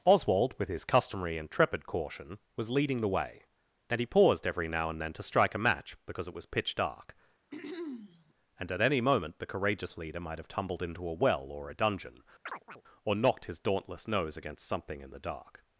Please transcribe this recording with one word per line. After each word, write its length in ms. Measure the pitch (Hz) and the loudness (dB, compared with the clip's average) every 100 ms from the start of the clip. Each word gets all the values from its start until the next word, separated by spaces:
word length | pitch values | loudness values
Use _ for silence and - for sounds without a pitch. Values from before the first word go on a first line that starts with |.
Oswald, 520 | - 190 - 92 131 - | 8 8 6 4 2 0
with 100 | 98 | -4
his 180 | 85 | -4
customary 520 | - 127 - 101 87 82 | 4 4 4 -2 -2 -2
intrepid 480 | 78 - 160 90 | -4 4 4 4
caution, 540 | - 90 73 - - 104 _ | -4 -4 -4 -8 -12 -14 _
was 160 | - 110 | -8 0
leading 300 | 135 143 127 | 0 2 0
the 80 | 107 | 2
way, 340 | 92 65 - _ _ _ _ _ | 0 -2 -8 _ _ _ _ _
and 120 | 117 | -2
he 60 | 120 | 2
paused 400 | 196 180 92 92 | 6 8 6 0
every 200 | 87 82 | -2 -2
now 220 | 82 82 | 0 -2
and 100 | 80 | -2
then 140 | 80 | -6
to 100 | 80 | -4
strike 300 | - 123 101 | 0 4 4
a 60 | 101 | 2
match 360 | 113 73 - - - | 0 0 -6 -16 -12
because 200 | 87 87 | -8 -8
it 60 | |
was 120 | 85 - | -10 -4
pitch 280 | 120 - | -4 -2
dark, 400 | - 87 58 - - _ _ _ 302 370 349 320 240 202 170 _ _ _ - | -2 -2 -4 -20 -20 _ _ _ -14 -10 -8 -8 -10 -14 -20 _ _ _ -10
and 120 | 90 | -4
at 120 | 92 | 2
any 180 | 120 139 | 4 4
moment 380 | 120 131 78 - | 4 2 0 -8
the 80 | - | -8
courageous 500 | 98 101 104 90 - | 0 0 0 -4 -8
leader 240 | 80 87 | -8 -6
might 180 | 85 80 | -8 -8
have 100 | - | -6
tumbled 340 | - 92 87 | -4 -4 -4
into 240 | 87 82 87 | -4 -4 -6
a 80 | |
well 300 | 82 131 78 | 2 2 2
or 260 | 67 73 71 | -2 -10 -10
a 40 | |
dungeon, 460 | - 107 95 64 60 _ - - - - 139 - _ | 0 0 0 -8 -16 _ -18 -12 -12 -14 -20 -20 _
or 100 | 107 | -2
knocked 300 | 104 123 - | 2 2 2
his 160 | - 85 | -8 -4
dauntless 480 | 110 98 - 90 - | 0 -2 -2 -10 -2
nose 280 | 104 78 78 | -2 -2 -6
against 300 | 78 73 - | -10 -6 -4
something 360 | 92 - 71 | -4 -6 -12
in 100 | 67 | -10
the 80 | - | -10
dark. 440 | - 71 - - _ | -8 -8 -12 -20 _